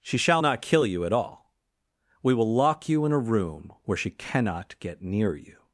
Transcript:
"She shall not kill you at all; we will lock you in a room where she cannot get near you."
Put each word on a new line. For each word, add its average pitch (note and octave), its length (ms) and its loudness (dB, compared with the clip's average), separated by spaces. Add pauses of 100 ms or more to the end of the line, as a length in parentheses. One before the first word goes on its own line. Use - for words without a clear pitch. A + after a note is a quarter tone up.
"She - 160 -4
shall E3 240 2
not C#3+ 240 0
kill D3+ 240 2
you F2 180 -2
at F2 80 0
all; - 400 -4 (720)
we B2+ 100 4
will A2+ 200 2
lock C#3+ 340 2
you D#3 180 2
in D3+ 60 0
a D3 80 2
room G2 540 -2 (100)
where F#2 140 -2
she F2+ 140 -6
cannot F#2 680 -4
get E2+ 220 -10
near F#2+ 340 0
you." - 220 -18 (160)